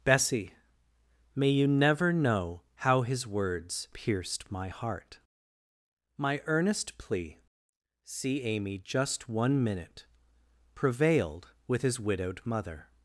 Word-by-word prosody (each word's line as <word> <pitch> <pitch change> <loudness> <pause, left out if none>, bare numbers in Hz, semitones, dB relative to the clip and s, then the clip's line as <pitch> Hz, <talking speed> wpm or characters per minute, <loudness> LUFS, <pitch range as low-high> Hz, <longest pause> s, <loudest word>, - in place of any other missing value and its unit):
"Bessie, 130 -6 +4 0.8
may 140 0 +4
you 140 0 +5
never 150 +5 +5
know 105 - +1
how 130 0 +4
his 125 0 -2
words 90 -4 -3
pierced 90 +2 -4
my 95 -1 -6
heart! 110 +1 -8 1.0
"My 140 0 -1
earnest 195 +7 +1
plea 85 -2 -6 0.7
see 135 +1 -3
Amy 105 -3 -3
just 130 +7 -2
one 120 +4 +2
minute, 95 -7 -5 0.7
prevailed 135 - +2
with 125 0 0
his 125 -3 +1
widowed 95 -3 -3
mother. 105 - -6
120 Hz, 110 wpm, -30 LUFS, 95-140 Hz, 1.0 s, you